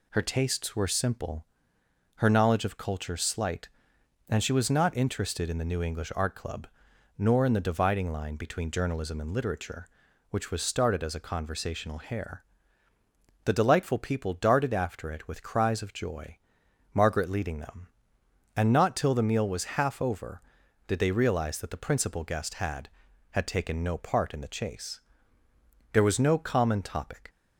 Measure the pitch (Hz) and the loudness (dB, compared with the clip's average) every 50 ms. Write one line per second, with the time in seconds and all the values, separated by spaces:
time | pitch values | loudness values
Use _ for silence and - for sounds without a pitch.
0 | _ _ - 107 - - - 131 135 131 - - - - - 107 101 87 - - | _ _ -2 0 0 0 0 0 0 0 0 -4 -4 -6 -2 -2 0 0 0 0
1 | - 123 117 _ - 71 78 80 - _ _ _ _ _ _ _ _ _ _ _ | 0 0 0 _ -4 -6 -6 -8 -10 _ _ _ _ _ _ _ _ _ _ _
2 | _ _ _ - 113 110 107 110 110 113 113 110 - 98 - - - - 98 92 | _ _ _ 2 4 6 8 8 8 6 6 4 0 -4 -6 -6 -6 -6 -4 -4
3 | - - 87 78 - - - - 110 92 85 - - - _ _ _ _ _ _ | -4 -6 -4 -2 -2 -4 -2 -2 -2 -2 -2 -6 -10 -18 _ _ _ _ _ _
4 | _ _ _ _ _ - 110 107 - - 131 131 117 - 139 147 165 143 - 123 | _ _ _ _ _ 0 0 2 2 4 2 2 2 2 2 4 2 2 2 0
5 | 131 127 - - 101 - - - 85 82 82 82 82 85 87 87 85 82 80 80 | 0 0 0 -4 -4 -4 -2 -4 -2 -2 -2 -2 0 0 0 0 0 -2 -2 -4
6 | 76 - - - 95 92 - - - - - - - - _ _ _ _ _ _ | -6 -6 -2 -2 -2 -2 -2 -8 -12 -10 -10 -10 -12 -16 _ _ _ _ _ _
7 | _ _ _ - 101 110 120 127 131 131 117 101 90 95 82 - 92 95 101 98 | _ _ _ 0 2 4 4 4 4 4 2 2 0 -2 0 2 2 2 2 0
8 | 92 87 80 76 76 76 76 76 82 - - - 85 80 - 90 90 87 85 80 | -2 -2 -4 -4 -6 -6 -8 -8 -10 -8 -6 -6 -6 -4 0 0 0 0 0 -2
9 | 80 78 80 78 76 78 90 123 - 104 80 - - - - 82 85 _ _ _ | -4 -6 -6 -6 -6 -4 -4 -4 -2 -4 -4 -6 -8 -12 -12 -12 -14 _ _ _
10 | _ _ _ _ _ _ - 101 - - 92 82 - - - - 127 120 101 82 | _ _ _ _ _ _ -6 -6 -4 -4 -4 -4 -4 -2 0 2 2 2 2 0
11 | 80 78 76 82 - - - 82 78 76 78 - - 85 80 - - 80 76 78 | -2 -4 -6 -8 -6 -6 -4 -4 -4 -6 -8 -6 -6 -6 -6 -6 -8 -10 -10 -10
12 | - - 117 107 - - - - _ _ _ _ _ _ _ _ _ _ _ _ | -8 -8 -8 -8 -8 -10 -12 -16 _ _ _ _ _ _ _ _ _ _ _ _
13 | _ _ _ _ _ _ _ _ _ - 104 117 107 120 147 185 - - 127 113 | _ _ _ _ _ _ _ _ _ 0 2 4 6 6 4 4 4 0 -4 -4
14 | - - 139 131 - 98 90 87 - 110 120 139 147 131 113 95 90 87 - - | -2 -4 -6 -4 -2 -4 -4 2 4 4 4 4 4 0 0 0 0 -2 -4 -10
15 | - 78 78 80 - - 82 - - - - 113 110 113 113 107 107 98 _ - | -10 -8 -8 -8 -10 -10 -12 -12 -12 -2 0 2 2 2 2 -2 -4 -10 _ -8
16 | - 85 80 78 76 73 - _ _ _ _ _ _ _ _ _ _ _ _ 104 | -8 -8 -8 -10 -12 -14 -18 _ _ _ _ _ _ _ _ _ _ _ _ 6
17 | 104 107 101 104 90 85 95 101 98 87 78 73 73 - - 87 90 _ _ _ | 6 6 6 4 0 0 -2 -2 -2 -4 -6 -8 -10 -12 -14 -18 -20 _ _ _
18 | _ _ _ _ _ _ _ _ _ _ _ - 110 110 120 147 180 180 127 - | _ _ _ _ _ _ _ _ _ _ _ 2 4 6 6 6 4 4 2 0
19 | - 139 135 120 110 107 113 110 107 101 92 90 - - - - 143 139 - - | 2 2 4 4 2 2 2 2 2 0 -2 -4 -4 -4 -2 -2 -2 -2 -2 -2
20 | 135 127 107 87 - - - - - - _ _ _ _ _ _ _ - 95 87 | -4 -4 -4 -4 -8 -14 -14 -16 -18 -20 _ _ _ _ _ _ _ -4 0 2
21 | 95 92 95 110 127 123 98 85 80 76 73 - - - - - - - 147 135 | 2 2 4 4 2 2 2 2 0 -2 -4 -6 -8 -10 -10 -10 -2 -2 0 0
22 | - 90 - 85 78 - 85 76 76 - - - 98 80 71 67 - - - - | 0 -2 -4 -6 -4 -4 -6 -6 -4 -8 -6 -4 -4 -4 -4 -8 -12 -16 -20 -20
23 | _ _ _ _ _ _ - 98 92 - - 95 - - 80 82 85 87 85 - | _ _ _ _ _ _ -4 -2 -2 0 -2 -2 -2 -2 -2 -2 0 -2 -2 -4
24 | - - - 117 87 - - 73 71 - - - 117 85 - - - - - - | -4 0 0 0 0 0 -6 -12 -12 -10 -8 -6 -6 -6 -8 -10 -14 -14 -14 -16
25 | _ _ _ _ _ _ _ _ _ _ _ _ _ _ _ _ _ _ - 110 | _ _ _ _ _ _ _ _ _ _ _ _ _ _ _ _ _ _ 4 4
26 | 104 104 101 120 131 147 160 156 - - - 127 120 117 110 101 92 - - 78 | 6 6 4 4 4 2 2 2 0 0 2 2 4 4 2 0 -4 -4 -6 -6
27 | 71 _ - - _ - _ _ _ _ _ | -6 _ -14 -20 _ -20 _ _ _ _ _